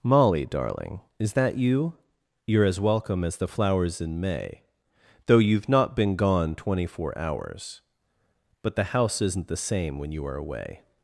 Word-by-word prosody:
"Molly, 120 - +5
darling! - - -6 0.2
Is 110 -1 -2
that 130 0 +2
you? 135 +6 +1 0.5
You're 110 -2 +5
as 95 0 +1
welcome 105 -3 0
as 85 - -3
the 95 - -2
flowers 95 -4 0
in 80 0 -5
May, 95 -1 -5 0.6
though 120 - +9
you've 110 0 +3
not 135 -1 +4
been 100 -4 +2
gone 90 -5 +2
twenty 90 0 -2
four - - -7
hours. - - -7 0.8
But - - -4
the - - +1
house 120 -4 +1
isn't 95 -3 -1
the 80 - -5
same 85 -7 -3
when 75 +1 -8
you 75 -2 -7
are 70 -2 -6
away!" 75 0 -9
95 Hz, 170 wpm, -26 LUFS, 85-110 Hz, 0.8 s, though